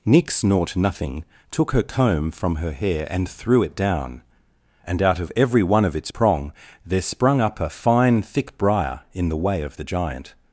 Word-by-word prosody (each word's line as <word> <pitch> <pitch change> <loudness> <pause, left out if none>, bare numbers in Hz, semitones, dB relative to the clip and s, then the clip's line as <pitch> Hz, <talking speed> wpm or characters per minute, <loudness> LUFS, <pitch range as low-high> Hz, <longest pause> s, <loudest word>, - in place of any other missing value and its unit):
Nix 165 -4 +4
Nought 95 -4 +2
Nothing 85 -5 -2 0.3
took 160 -4 0
her 120 -4 +3
comb 90 - 0
from 85 +1 -3
her 80 +1 -5
hair 80 0 -3
and 90 -1 -2
threw 125 +1 +2
it - - -3
down, 75 -11 -3 0.6
and 90 +2 -2
out 95 -2 +3
of 85 -3 -7
every 125 -1 +4
one 105 +3 +4
of 90 -7 0
its 80 - -4
prong 85 -11 +1 0.3
there 95 +2 -1
sprung 130 +9 +2
up 110 -2 -1
a - - -2
fine 120 -1 +4
thick 140 +6 -5
briar 100 0 0
in 90 -2 -2
the 80 - -3
way 95 0 -1
of 75 -3 -9
the - - -10
giant. 80 -8 -6
95 Hz, 195 wpm, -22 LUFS, 80-115 Hz, 0.6 s, Nix